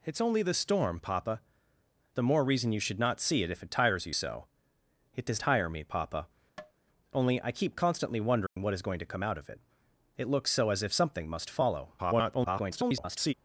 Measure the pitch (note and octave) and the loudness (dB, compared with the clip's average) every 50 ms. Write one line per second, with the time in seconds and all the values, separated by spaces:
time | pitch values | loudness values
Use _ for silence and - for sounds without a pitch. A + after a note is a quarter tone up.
0 | _ D#3+ D3+ - A#3 A#3 A3+ A3 G3+ F3+ E3 - - - G3+ F#3+ C3+ F#2 E2+ E2+ | _ -8 -4 -2 0 2 2 2 2 2 0 0 2 2 2 2 2 2 0 -2
1 | - - F#2+ F2+ - A2+ A2 A2 _ _ _ _ _ _ _ _ _ _ _ _ | -2 -2 -2 0 0 -2 -4 -4 _ _ _ _ _ _ _ _ _ _ _ _
2 | _ _ _ - A#2+ B2 D3 D#3 C3+ C3 C#3 B2 A#2 A#2 G#2+ G#2 - - G#2 F#2 | _ _ _ 0 2 4 4 4 4 4 2 2 2 0 0 0 -2 -2 -2 0
3 | A#2+ B2 A#2+ - - - E3+ B2 F2 E2+ F2 - - E2+ - - B2 A#2 G2 F2 | 0 0 0 0 0 2 2 2 2 0 -2 -6 -6 -4 0 2 4 4 4 2
4 | - E2 D2 - - C2 A1+ A#1+ - _ _ _ _ _ _ _ _ _ _ _ | -2 -4 -4 -4 -4 -4 -6 -8 -12 _ _ _ _ _ _ _ _ _ _ _
5 | _ _ _ - - - A#2 - - D3 C#3 A2+ F2+ E2 D#2+ D#2 D2+ - - F2+ | _ _ _ -6 -4 -4 -4 -2 2 2 2 2 2 0 -4 -8 -8 -4 -2 -4
6 | D#2+ - - D#2 D2+ _ _ _ _ _ _ - - - _ _ _ _ _ _ | -2 -2 -4 -6 -6 _ _ _ _ _ _ -18 -18 -18 _ _ _ _ _ _
7 | _ _ - C3+ B2+ B2+ B2+ B2 - B2 - - G3+ E3+ - - F3 F3 D#3+ - | _ _ -2 2 2 2 2 2 0 -4 -2 -2 -2 -2 0 0 0 0 2 0
8 | - - A#2 A2 G#2 A#2 B2 A2+ F#2+ - _ F#2+ G2 G#2 G2 F2+ - G#2 F#2 E2 | -4 -2 -2 -2 2 2 2 2 0 -2 _ -2 -2 -2 -2 -2 -2 -4 -4 -4
9 | E2+ - - F#2+ G2 A2 G2 D2+ C2+ - - - _ _ _ _ _ _ _ _ | -6 -8 -6 -4 -4 -4 -4 -6 -8 -14 -16 -18 _ _ _ _ _ _ _ _
10 | _ _ _ - B2+ A2 C#3+ C#3 - - - - A#2 G#2+ G2+ F#2 G#2 G2 - - | _ _ _ -8 -4 -2 -2 0 0 0 2 2 4 4 2 2 0 -2 2 2
11 | F3 D#3 - F2+ D#2 D#2 D#2+ E2+ - - - - C3+ A#2+ F2+ C#2+ C2+ - - - | 2 2 2 -6 -6 -4 -6 -6 -6 -6 -2 0 2 2 0 -2 -6 -12 -8 -4
12 | F#2 F2 G#2+ A#2 A#2 - - C3 B2 G#2 F#2+ G2 G2+ F#2+ F2+ - B3 B3 G3+ - | -2 2 2 2 2 2 0 0 0 0 0 -2 -2 -4 -2 -2 0 0 0 -2
13 | - F2 - - - D#3+ C3 _ | -4 -6 -4 -2 -2 -2 -2 _